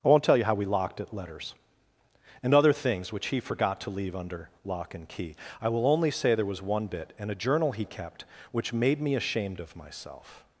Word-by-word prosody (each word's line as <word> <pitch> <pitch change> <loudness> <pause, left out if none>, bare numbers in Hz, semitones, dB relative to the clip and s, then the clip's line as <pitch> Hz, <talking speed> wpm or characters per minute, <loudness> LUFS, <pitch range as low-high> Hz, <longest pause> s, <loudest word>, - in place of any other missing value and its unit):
I - - 0
won't 150 0 +9
tell 150 - +7
you 120 - +2
how 110 0 +3
we 100 0 -1
locked 95 -2 -1
at - - -8
letters - - -9 0.9
and 125 +3 +3
other 145 +1 +9
things 120 -11 -2
which 100 - -4
he 135 - 0
forgot 100 -4 -1
to - - -6
leave 95 -1 -5
under 90 -3 -8 0.2
lock 90 -3 -6
and 80 -1 -13
key. 80 -3 -9 0.3
I 115 - +1
will 115 +1 +1
only 155 +1 +4
say 120 - +3
there 110 -2 +1
was 100 -1 -5
one 105 +2 -1
bit, 90 -4 -9
and 105 0 -6
a 105 - -3
journal 140 - +2
he 110 -4 -5
kept, - - -11 0.3
which 115 +1 -2
made 130 +5 +3
me 145 -2 0
ashamed 100 -6 -2
of 85 -3 -12
myself. - - -14
105 Hz, 225 wpm, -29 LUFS, 95-130 Hz, 0.9 s, won't